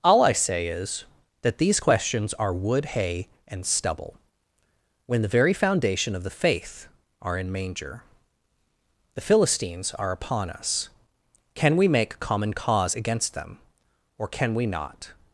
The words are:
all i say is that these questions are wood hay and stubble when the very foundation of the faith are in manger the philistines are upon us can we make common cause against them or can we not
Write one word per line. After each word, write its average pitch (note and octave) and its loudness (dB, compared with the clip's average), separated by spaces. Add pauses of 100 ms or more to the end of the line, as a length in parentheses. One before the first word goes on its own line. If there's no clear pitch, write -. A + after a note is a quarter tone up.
all G#3 8
i C#3 6
say F2 0
is F2 -6 (380)
that A#2 0
these G3 2
questions G#2+ 2
are G2+ -2
wood A2 0
hay F#2 -4 (200)
and F2+ -8
stubble - -4 (880)
when A#2+ 0
the G#2+ 0
very C3 4
foundation A#2+ 0
of F2+ -6
the F#2 -6
faith - -2 (340)
are F2 -2
in F#2 -4
manger F#2 -8 (1120)
the - -6
philistines G2 2
are G2 -2
upon F#2+ -4
us - -6 (680)
can D#3 4
we F#3+ 6
make A#2+ 2
common G#2 -2
cause G2 0
against A#2 -4
them - -12 (600)
or G#2+ -4
can A#2 -2
we A#2+ 0
not D#2+ -8 (220)